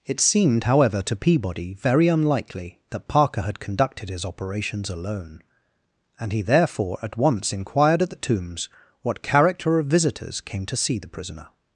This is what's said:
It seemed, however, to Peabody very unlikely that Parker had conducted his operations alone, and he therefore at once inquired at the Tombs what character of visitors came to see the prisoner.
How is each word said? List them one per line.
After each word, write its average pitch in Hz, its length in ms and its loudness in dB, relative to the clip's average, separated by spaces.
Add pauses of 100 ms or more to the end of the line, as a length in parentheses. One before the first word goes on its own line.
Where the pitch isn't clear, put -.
It 131 140 -4
seemed, 131 440 4
however, 120 400 4
to - 120 -4
Peabody 98 600 0
very 135 320 2
unlikely 147 840 -2
that - 180 -10
Parker 143 360 2
had 101 160 -4
conducted 101 500 -2
his 92 160 -6
operations 98 640 -6
alone, 85 520 -8 (800)
and 110 120 -4
he 110 100 0
therefore 110 600 2
at - 160 -8
once 117 360 0
inquired 147 480 2
at 180 80 0
the - 60 -14
Tombs 87 520 -4 (360)
what 117 180 -4
character 160 580 4
of 147 80 -2
visitors 151 540 0
came 98 240 -6
to - 100 -6
see - 240 -2
the 82 80 -10
prisoner. 82 400 -12 (280)